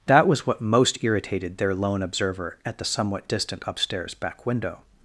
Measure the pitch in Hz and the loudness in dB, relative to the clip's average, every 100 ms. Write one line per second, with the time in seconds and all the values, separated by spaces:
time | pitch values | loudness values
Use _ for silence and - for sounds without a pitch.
0 | - 156 175 143 - - 110 113 127 - | 8 6 6 2 0 -2 4 4 4 2
1 | 117 104 - 95 92 92 98 95 101 101 | 0 0 0 -6 -6 -2 -2 0 0 0
2 | 92 - 98 92 85 - 117 - - - | -2 -2 -4 -2 -10 -8 -12 -8 -6 -2
3 | 104 98 - 107 - - - - - 95 | -2 -4 -4 -4 -4 -8 -8 -6 -4 -4
4 | 85 - 87 - 120 120 95 87 _ _ | -8 -8 -10 -6 -4 -4 -4 -10 _ _